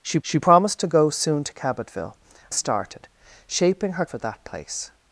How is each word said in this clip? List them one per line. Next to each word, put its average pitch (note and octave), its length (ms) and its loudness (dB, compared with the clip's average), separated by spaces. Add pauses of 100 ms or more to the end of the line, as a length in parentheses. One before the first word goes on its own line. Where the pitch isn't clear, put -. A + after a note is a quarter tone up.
She - 200 -2
she - 160 -2
promised F3+ 440 4
to F#3+ 80 -2
go D3+ 220 4
soon D3 340 -2
to - 100 -10
Cabotville, A2 600 -8 (380)
started, - 540 -4 (400)
shaping F#3 460 0
her F3 120 -2
for - 140 -8
that A2 260 -8
place. - 480 -12 (200)